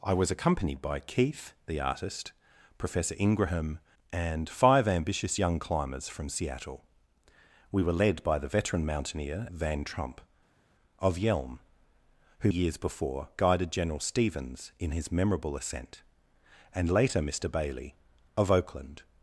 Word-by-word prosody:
I 95 - +1
was 95 0 +3
accompanied 90 - +1
by 70 -1 -3
Keith, 130 - 0
the 80 -2 -3
artist, 65 -1 -4 0.5
Professor - - -1
Ingraham, 90 -7 +2 0.3
and 80 -2 -3
five 130 -1 +7
ambitious 85 -6 +1
young 85 -2 +2
climbers 70 -6 -3
from - - -8
Seattle. - - -6 0.8
We 95 -2 +2
were 85 - +2
led 100 +3 +3
by - - +3
the - - -6
veteran 100 -6 +1
mountaineer 75 - -4
Van 75 -4 -3
Trump, 65 -3 -7 0.8
of 95 -2 +2
Yelm, 85 - 0 0.8
who - - +5
years 85 -2 +2
before 70 +1 -4
guided 90 -1 +4
General 80 -4 -2
Stevens 70 - -1
in 85 -4 -3
his 80 -1 -4
memorable 85 -5 +1
ascent, 65 - -8 0.7
and 90 -2 0
later 125 +1 +4
Mister 75 -1 -2
Bailey, 75 -5 -4 0.4
of 100 -2 +4
Oakland. 90 -2 +1
85 Hz, 135 wpm, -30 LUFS, 75-95 Hz, 0.8 s, five